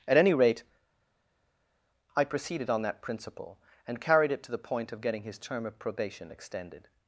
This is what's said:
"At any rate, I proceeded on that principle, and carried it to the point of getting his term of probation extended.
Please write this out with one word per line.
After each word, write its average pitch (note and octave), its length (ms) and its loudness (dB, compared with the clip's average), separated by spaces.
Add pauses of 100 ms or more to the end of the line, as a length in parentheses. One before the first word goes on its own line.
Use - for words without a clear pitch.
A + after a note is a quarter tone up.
"At C3 100 6
any F3+ 160 8
rate, B2+ 300 4 (1500)
I D3 80 4
proceeded C#3+ 440 -6
on A2 120 0
that G#2+ 200 -6
principle, - 560 -10 (300)
and A#2+ 140 -8
carried D#3 320 4
it B2+ 100 -8
to - 80 -12
the A#2+ 60 -4
point A#2 340 -6
of A2 80 -10
getting A2 240 -4
his G#2+ 160 -12
term A#2+ 260 -8
of A2 140 -10
probation G2 500 -8
extended. F2 600 -14 (180)